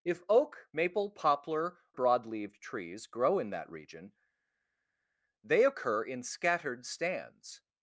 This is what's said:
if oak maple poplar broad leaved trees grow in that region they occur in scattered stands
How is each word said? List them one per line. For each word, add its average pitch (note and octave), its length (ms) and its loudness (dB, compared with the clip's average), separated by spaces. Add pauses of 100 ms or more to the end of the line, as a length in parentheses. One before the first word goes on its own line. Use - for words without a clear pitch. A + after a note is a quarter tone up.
if E3+ 260 -2
oak B3+ 440 4
maple F3+ 380 -2
poplar D#3+ 640 0 (140)
broad B2 360 4
leaved G#2+ 340 -8
trees F#2+ 460 -10
grow C#3+ 320 0
in A2 120 -4
that E2 200 -8
region D#2+ 440 -14 (1300)
they D#3+ 220 4
occur A2+ 400 0
in B2 180 -8
scattered D3 640 -4
stands - 760 -8 (200)